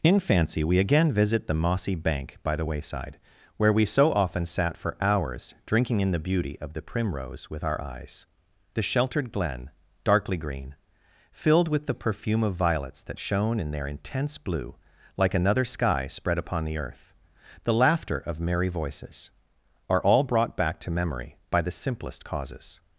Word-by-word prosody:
In 180 +5 +7
fancy 85 - +2
we 90 +4 +4
again 150 - +5
visit 105 0 +2
the - - -1
mossy 90 +4 +1
bank 80 -6 -3
by 75 0 -1
the 80 +1 -3
wayside, 80 -2 -4 0.4
where 105 0 +6
we 110 +1 +5
so 140 +8 +6
often 90 - +1
sat 85 -1 0
for - - -5
hours 100 -11 0
drinking 115 -1 +2
in 95 -1 +2
the 85 -3 0
beauty 85 -4 -2
of 75 0 -8
the 80 - -6
primrose 85 - -5
with 75 - -8
our 75 -1 -1
eyes; 65 -3 -9 0.5
the 110 - -1
sheltered 125 +5 +1
glen, 70 -12 -4 0.3
darkly 100 -3 +3
green, 70 -3 -8 0.6
filled 160 +2 +4
with 150 -1 0
the - - 0
perfume 110 +1 -1
of 105 -3 +1
violets 80 -6 -1
that - - -9
shone 110 +3 0
in 75 -5 -4
their 75 -2 -4
intense 135 - -4
blue 80 -9 -5 0.4
like 95 0 +3
another 100 +8 +3
sky - - +2
spread 85 -1 -1
upon 85 -1 -3
the 80 0 -4
earth; 65 -3 -9 0.5
the 115 - +2
laughter 130 +8 +3
of 85 -1 -6
merry 90 +2 0
voices, 80 -5 -4 0.6
are - - +3
all 135 - +6
brought 115 -3 +1
back 85 -1 0
to - - -6
memory 85 -8 -3
by - - +4
the - - -2
simplest - - -3
causes. - - -6
90 Hz, 175 wpm, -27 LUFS, 80-110 Hz, 0.6 s, In